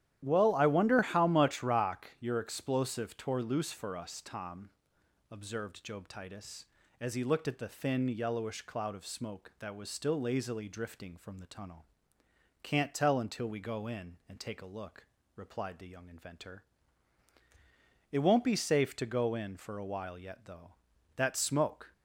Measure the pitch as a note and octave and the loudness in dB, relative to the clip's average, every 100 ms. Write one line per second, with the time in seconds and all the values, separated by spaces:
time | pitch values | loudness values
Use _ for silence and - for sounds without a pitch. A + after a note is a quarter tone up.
0 | _ _ C3 E3+ A3 D3+ D3 D#3 A3 B3+ | _ _ 2 6 6 8 6 6 8 6
1 | - F3 F3 E3 C#3 - B2+ A#2 G2+ F2+ | 6 6 6 8 6 4 2 4 2 -2
2 | - - A#2+ A#2+ A2 - - C3 B2+ - | -14 -8 -2 -2 -2 -8 0 2 2 -2
3 | G#2+ - - B2+ A2+ C#3+ D3+ - G#2+ F2+ | -6 -6 -2 0 2 0 0 -6 -6 -6
4 | E2+ - - A2 F2+ F2 G2+ _ _ _ | -8 -12 -10 -8 -8 -10 -16 _ _ _
5 | _ _ _ A2 G2+ A2 G#2 - - G#2 | _ _ _ -14 -6 -6 -6 -10 -12 -12
6 | F2+ G#2+ F#2+ G2 - - - _ _ _ | -10 -12 -12 -14 -14 -16 -18 _ _ _
7 | B2 A#2 B2 D#3 D3+ B2 G#2+ - C#3 C3 | -4 -2 0 0 0 -6 -10 -4 0 2
8 | B2+ A2+ A#2 A#2 A2 - - A2+ G#2+ G2+ | 0 0 -2 -2 -4 -8 -8 -4 -4 -6
9 | - - A2+ F#2+ - _ G#2+ G2+ G2+ - | -12 -8 -8 -8 -16 _ -10 -10 -10 -4
10 | C#3+ D#3+ A#2+ C3 A#2 A2 G#2 G2+ A2+ - | -2 0 0 0 -2 -6 -6 -6 -8 -8
11 | F#2+ E2+ - F#2 F2+ - F#2+ E2 - _ | -14 -12 -14 -14 -14 -12 -12 -14 -20 _
12 | _ _ _ _ _ _ - D3 C#3+ - | _ _ _ _ _ _ 0 0 0 2
13 | D3 C3+ A2 - A#2 G#2+ G#2 A2 A2 A2+ | 4 4 0 -4 -6 -4 -6 -6 -6 -8
14 | F2 F2 - F#2+ - G#2+ F#2+ G#2 G2 - | -10 -16 -18 -12 -10 -10 -10 -12 -12 -16
15 | _ _ _ - F#2+ - F#2+ F2 F#2 F2+ | _ _ _ -18 -10 -6 -6 -8 -14 -16
16 | F2+ E2+ F2+ E2+ F#2+ F#2+ _ _ _ _ | -16 -16 -16 -14 -16 -16 _ _ _ _
17 | _ _ _ _ _ _ _ _ _ _ | _ _ _ _ _ _ _ _ _ _
18 | _ C#3+ D#3 A#3 B3 G3+ - D3 C3+ - | _ 2 6 6 4 0 4 4 4 -2
19 | A#2+ B2 A#2+ A2+ G2+ F#2 - G#2 G2 G2 | -2 0 2 0 -4 -8 -10 -8 -4 -4
20 | F#2 F2+ F#2 F#2 - E2+ F2 _ _ _ | -6 -10 -12 -14 -14 -16 -18 _ _ _
21 | _ - C3 - - C#3 C#3+ - - _ | _ -2 0 0 0 2 2 0 -20 _